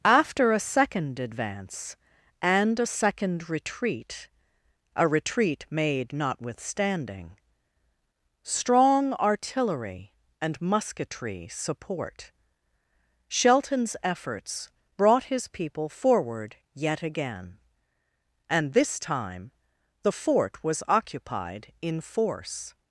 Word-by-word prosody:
After 255 0 +7
a 220 - +4
second 195 - +1
advance, 110 -6 -7 0.5
and 200 +6 +4
a 240 - +2
second 190 -6 0
retreat 160 -3 -5 0.7
a 170 - +5
retreat 155 - +1
made 150 -5 -1
notwithstanding 125 - -4 1.0
strong 270 +2 +5
artillery 175 - -1 0.3
and 160 -1 -3
musketry 145 - -3
support - - -7 1.0
Shelton's 250 - +4
efforts 180 -1 -5 0.3
brought 220 +6 +6
his 255 -4 -3
people 155 -3 -6
forward 125 - +1 0.2
yet 155 +2 -2
again, 120 - -6 0.9
and 160 -4 +2
this 285 - +4
time 110 - -5 0.5
the - - +3
fort - - 0
was 160 0 -1
occupied 100 +5 -2
in 165 -1 -4
force. 225 +7 -4
160 Hz, 90 wpm, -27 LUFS, -, 1.0 s, After